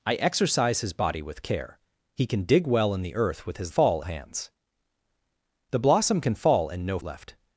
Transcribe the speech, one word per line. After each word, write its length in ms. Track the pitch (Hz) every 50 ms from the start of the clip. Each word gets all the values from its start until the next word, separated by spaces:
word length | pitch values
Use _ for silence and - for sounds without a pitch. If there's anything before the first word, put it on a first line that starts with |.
| _
I 100 | 110 120
exercise 640 | - 123 170 - - 208 160 - 151 123 120 117 -
his 120 | - 98 85
body 280 | - 98 82 78 80
with 220 | 76 76 73 - -
care, 360 | - 110 78 64 - - _ _ _ _ _ _ _ _
he 100 | - 131
can 180 | - - 104 90
dig 220 | - 127 180 175
well 280 | 139 120 113 110 104 98
in 80 | 92 90
the 120 | 87 65
earth 300 | 110 113 92 80 - -
with 120 | - -
his 160 | - 90
fall 340 | 85 - - 151 117 85 78
hands. 480 | 76 85 82 73 64 - - - - - _ _ _ _ _ _ _ _ _ _ _ _ _ _ _ _ _ _ _ _ _ _ _ _
The 80 | - 123
blossom 420 | 117 135 156 208 214 - 220 175
can 140 | - 135 107
fall 340 | - - 165 135 95 82 73
and 160 | 85 90 90
no 140 | 92 98 87
left. 340 | 78 78 73 - - - - _ _ _ _